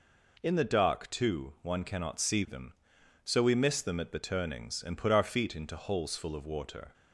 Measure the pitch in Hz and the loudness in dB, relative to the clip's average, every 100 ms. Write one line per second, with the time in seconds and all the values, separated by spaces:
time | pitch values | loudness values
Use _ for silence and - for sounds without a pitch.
0 | _ _ _ - 165 175 120 110 92 65 | _ _ _ -6 0 2 4 6 6 4
1 | - - 120 82 67 - 85 90 87 95 | -6 0 2 0 -6 -10 -4 -2 -2 -4
2 | 80 - - 107 92 65 62 - _ _ | -4 -2 0 0 -2 -6 -14 -18 _ _
3 | _ _ - 127 120 123 143 143 - 87 | _ _ 0 4 6 6 4 2 -2 -4
4 | 82 80 - 95 87 64 57 - - 87 | -4 -6 -4 -2 -2 -6 -8 -8 -6 -2
5 | 110 107 95 123 104 78 78 80 - 98 | 4 4 4 0 -2 -4 -10 -10 -2 -2
6 | 78 - 82 76 73 76 67 - - _ | -2 -6 -6 -8 -6 -8 -8 -12 -16 _
7 | _ | _